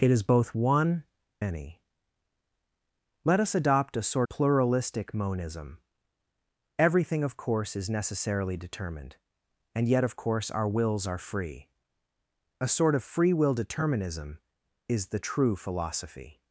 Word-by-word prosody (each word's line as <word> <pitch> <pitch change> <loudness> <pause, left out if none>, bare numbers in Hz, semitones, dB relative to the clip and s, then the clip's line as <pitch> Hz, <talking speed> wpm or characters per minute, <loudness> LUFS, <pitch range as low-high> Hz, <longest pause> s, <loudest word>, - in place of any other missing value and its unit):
It 130 - +7
is 120 -4 +5
both 120 +2 +3
one 150 +8 +3 0.3
many 85 -5 -7 1.4
let 170 +5 +5
us 210 -2 +1
adopt 140 -6 +3
a 115 - -1
sort 120 +3 +1
pluralistic 125 -6 +1
monism. 85 -7 -5 1.0
Everything 165 -2 +4
of 140 -3 -3
course 110 -4 -2
is 100 0 -4
necessarily 100 -3 -2
determined, 85 -6 -10 0.6
and 115 +1 +1
yet 130 0 +4
of 125 - -1
course 110 -2 -2
our 110 -1 -1
wills 105 -2 0
are 90 -1 -4
free: 75 -11 -7 0.9
a 130 - -1
sort 155 +2 +4
of 125 - -2
free 175 - +3
will 150 -5 +3
determinism 95 - -3 0.5
is 110 -6 -2
the 105 - -3
true 115 +1 +1
philosophy. 80 -6 -6
110 Hz, 130 wpm, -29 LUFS, 90-135 Hz, 1.4 s, It